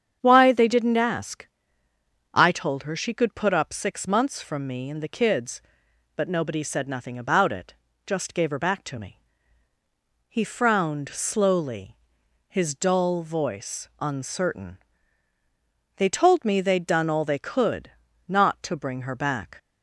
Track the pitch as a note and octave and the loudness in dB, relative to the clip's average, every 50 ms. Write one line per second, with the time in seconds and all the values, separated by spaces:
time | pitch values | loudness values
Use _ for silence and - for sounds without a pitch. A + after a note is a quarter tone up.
0 | _ _ _ _ - B3 B3+ C4 C4 C4 B3+ A#3 A#3 A3+ A#3 A#3+ A3+ A#3+ A#3 A3+ | _ _ _ _ 6 8 8 10 10 8 6 6 4 4 4 2 2 2 2 2
1 | A#3 A#3+ F#3 G2 - - - _ - _ _ _ _ _ _ _ _ _ _ _ | 0 0 -2 -4 -8 -10 -14 _ -20 _ _ _ _ _ _ _ _ _ _ _
2 | _ _ _ _ _ _ - - D#3+ F3 F3 - - D#3+ C#3 C3+ B2+ D3 D#3+ D#3+ | _ _ _ _ _ _ 4 6 6 6 4 0 -2 -4 -4 -4 -6 -8 -8 -6
3 | - A#3+ A3 - B3 A3+ _ - - G3+ F#3 E3 D3 _ - - - G3+ - - | -6 -6 0 0 0 0 _ -2 0 2 2 2 0 _ -4 -6 -6 -6 -6 -6
4 | - F#3 G3 A3 C4 C#4 - - - - D#3 C#3+ C#3 C3+ B2+ B2 B2+ C3+ D3+ D#3 | -4 0 2 2 2 0 -4 -10 -10 -8 -6 -6 -6 -6 -6 -6 -6 -8 -8 -8
5 | D3+ D3+ - - A#3+ A3 F#3+ C3 A#2 A#2 - - _ _ _ _ _ _ _ _ | -8 -10 -2 0 0 2 2 0 -2 -8 -14 -16 _ _ _ _ _ _ _ _
6 | _ _ _ - D3+ D3+ F#3 E3 E3 D3+ D#3 D#3 D3 - - D3+ C3+ C3+ C#3 B2 | _ _ _ -6 -4 -2 -2 -2 -2 -2 -4 -6 -6 -4 -4 -6 -4 -4 -8 -8
7 | - B2+ B2 B2 A#2+ C3 D#3 F#3 G3 D#3+ G#2+ F#2 F2 - - _ _ _ _ _ | -8 -10 -12 -10 -2 2 2 4 4 2 0 -6 -10 -16 -20 _ _ _ _ _
8 | _ - G3+ F#3 - - - - E3 D3 D3 C3+ E3+ F3+ G3 - _ - C#3 A#2 | _ -4 -4 -4 -4 -6 -2 -2 -2 -2 -2 -2 -2 -2 -2 -4 _ -14 -12 -12
9 | G2+ F2+ - _ _ _ _ _ _ _ _ _ _ _ _ _ _ _ _ _ | -12 -14 -18 _ _ _ _ _ _ _ _ _ _ _ _ _ _ _ _ _
10 | _ _ _ _ _ _ _ A#3 G#3 - - - A#3+ A#3 G#3+ G3+ E3+ D#3 D3+ D3 | _ _ _ _ _ _ _ -4 -4 -4 -4 0 2 2 4 2 2 0 -2 -4
11 | C#3+ - - - - - - A3 G3+ G3 F#3 F3+ D#3 C3 A#2 G2+ F#2+ A2 - _ | -6 -8 -8 -8 -8 -4 0 2 2 4 2 2 0 -4 -6 -8 -10 -14 -20 _
12 | _ _ _ _ _ _ _ _ _ _ - G3 F3 D#3 C#3 _ - F#3 F#3 F#3 | _ _ _ _ _ _ _ _ _ _ -4 -4 -4 -4 -4 _ 0 2 2 2
13 | F3+ F3 F3+ F3 E3 D#3 E3 E3 D3 B2 G2 G2+ - - - - - _ _ _ | 2 0 0 -2 -4 -4 -2 -2 -2 -2 -2 -6 -12 -12 -12 -14 -14 _ _ _
14 | C#3+ D3 C#3 C3+ C3 - - - F#3 F3 - - G2 F2 F2 _ _ _ _ _ | -6 -6 -4 -6 -8 -8 -4 -2 -2 -2 -2 -6 -12 -14 -14 _ _ _ _ _
15 | _ _ _ _ _ _ _ _ _ _ _ _ _ _ _ _ _ _ _ - | _ _ _ _ _ _ _ _ _ _ _ _ _ _ _ _ _ _ _ -2
16 | F#3+ F#3+ - - E4 F4+ F#4 - - A3 G3 G3 F3+ G3 F#3+ F3+ E3+ - F3 E3 | -2 0 2 4 6 6 6 6 2 0 0 2 2 2 0 0 0 0 0 0
17 | D#3+ D#3+ D#3 D#3 D#3 D3 D3 C#3+ - - - C4 A#3 F3+ A2+ - - - _ _ | 2 0 0 -2 0 -2 -2 -4 -4 -4 -2 0 0 0 0 -4 -10 -16 _ _
18 | _ _ _ _ _ - F3+ G3+ G3+ E3 - _ - - F3+ C#3+ - C3+ B2+ C3 | _ _ _ _ _ -2 2 4 4 4 2 _ -8 -8 -8 -6 -6 -6 -6 -6
19 | B2 C3 C3 C3 D3 C#3+ C3+ A2+ F2 - - - _ _ _ _ | -6 -8 -6 -2 -2 -2 -2 -2 -6 -10 -18 -20 _ _ _ _